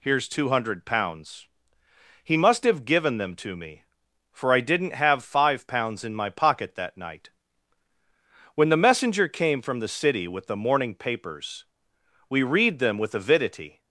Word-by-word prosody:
"Here's 135 Hz, -1 st, 0 dB
two 145 Hz, -3 st, -3 dB
hundred 110 Hz, -9 st, -1 dB
pounds. 85 Hz, -9 st, -4 dB, 0.8 s
He 160 Hz, -, +1 dB
must 235 Hz, +9 st, +4 dB
have 225 Hz, -, +1 dB
given 155 Hz, -4 st, +2 dB
them 95 Hz, -4 st, -6 dB
to 95 Hz, +1 st, -10 dB
me, 80 Hz, -3 st, -15 dB, 0.5 s
for 130 Hz, -, -2 dB
I 130 Hz, -, +6 dB
didn't 175 Hz, +7 st, -1 dB
have 145 Hz, -3 st, +3 dB
five 145 Hz, -2 st, +1 dB
pounds 115 Hz, -4 st, -4 dB
in 110 Hz, -2 st, -8 dB
my 105 Hz, -1 st, -5 dB
pocket -, -, +1 dB
that -, -, -9 dB
night." -, -, -14 dB, 1.3 s
When 150 Hz, 0 st, +4 dB
the 160 Hz, 0 st, +3 dB
messenger 245 Hz, -4 st, +4 dB
came 155 Hz, -6 st, -1 dB
from 125 Hz, +1 st, -5 dB
the 110 Hz, -, -5 dB
city 140 Hz, -, -1 dB
with 95 Hz, +2 st, -11 dB
the -, -, -5 dB
morning 120 Hz, 0 st, -1 dB
papers, 120 Hz, +6 st, -8 dB, 0.7 s
we 135 Hz, 0 st, +2 dB
read 165 Hz, -, +3 dB
them 115 Hz, -5 st, 0 dB
with 110 Hz, 0 st, -4 dB
avidity. 75 Hz, -1 st, 0 dB
130 Hz, 165 wpm, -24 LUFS, 110-155 Hz, 1.3 s, I